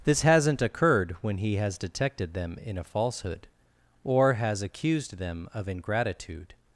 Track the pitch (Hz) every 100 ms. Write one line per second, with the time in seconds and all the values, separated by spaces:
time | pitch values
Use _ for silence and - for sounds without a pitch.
0 | - 147 151 160 147 143 117 - 165 117
1 | 90 90 110 98 107 101 104 92 92 -
2 | 139 - 87 92 85 85 - 92 80 107
3 | 120 - 92 82 - _ _ _ _ _
4 | 135 131 135 117 113 101 98 - 156 156
5 | - 90 90 85 87 113 95 92 85 107
6 | 117 90 - 80 85 - _